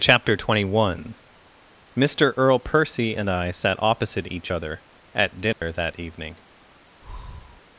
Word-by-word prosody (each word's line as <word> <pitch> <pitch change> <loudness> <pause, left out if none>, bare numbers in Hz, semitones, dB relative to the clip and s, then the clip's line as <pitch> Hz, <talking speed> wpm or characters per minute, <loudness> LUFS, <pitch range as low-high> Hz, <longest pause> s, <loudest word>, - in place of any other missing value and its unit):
CHAPTER - - +6
twenty 105 0 +1
one 85 -2 -8 0.8
Mister 145 +1 +3
Earl 130 -1 +5
Percy 125 -5 0
and 105 -2 -3
I 90 -1 -2
sat 95 +1 +1
opposite 110 -2 -1
each 90 0 -6
other 80 -3 -6 0.3
at 90 - 0
dinner 90 -6 -2
that 85 0 -4
evening. 80 -2 -12
100 Hz, 125 wpm, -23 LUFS, 85-115 Hz, 0.8 s, CHAPTER